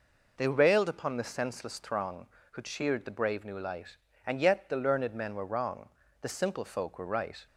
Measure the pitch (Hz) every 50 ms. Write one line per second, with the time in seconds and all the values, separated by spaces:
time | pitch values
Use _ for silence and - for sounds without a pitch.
0 | _ _ _ _ _ _ _ - 131 131 139 135 143 170 202 214 202 170 156 -
1 | - 147 127 120 110 - - - 123 127 117 - - 113 - - - - 113 104
2 | 98 92 90 87 90 _ _ - - _ - - 120 - - - 147 147 139 117
3 | - - 104 123 113 107 107 101 104 107 98 98 95 92 92 85 90 - - _
4 | _ _ _ _ _ 123 131 131 147 180 196 - - - 143 131 127 139 139 135
5 | 127 117 107 113 110 104 104 101 98 95 110 120 127 107 - - - - _ _
6 | _ _ _ _ - - - - 185 190 190 - 104 - - 107 92 82 - -
7 | 92 87 104 113 98 - - - - _ _